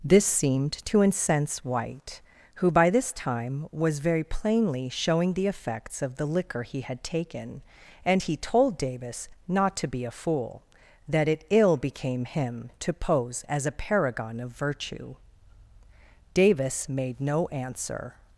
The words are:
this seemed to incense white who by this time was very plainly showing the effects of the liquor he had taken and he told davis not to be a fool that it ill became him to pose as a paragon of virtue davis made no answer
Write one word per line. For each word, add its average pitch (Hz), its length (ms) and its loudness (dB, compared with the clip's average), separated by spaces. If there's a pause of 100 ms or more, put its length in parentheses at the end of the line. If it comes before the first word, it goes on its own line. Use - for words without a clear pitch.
this 185 220 6
seemed 135 480 2 (120)
to 208 180 4
incense 156 600 2
white 123 580 -6 (340)
who 180 160 2
by 170 180 6
this 240 220 2
time 127 600 -4
was 156 280 0
very 160 240 0
plainly 180 640 0
showing 175 440 2
the 185 120 0
effects - 560 -6
of 127 160 -6
the 151 80 -2
liquor 156 380 -2
he 135 180 -6
had 123 220 -8
taken 135 580 -6 (420)
and 185 200 2
he 160 160 -2
told 240 400 2
davis 127 500 -6 (220)
not 190 280 2
to 151 120 -2
be 127 160 -4
a 117 60 -6
fool 139 520 -4 (460)
that 151 180 2
it 156 220 0
ill 202 260 6
became 127 480 -4
him 120 560 -4
to - 140 -2
pose 123 560 -2
as 143 180 -2
a 147 60 0
paragon 120 680 -2
of 123 120 -8
virtue 127 680 -6 (1160)
davis 170 540 4
made 131 320 -4
no 143 300 0
answer 127 680 -8 (240)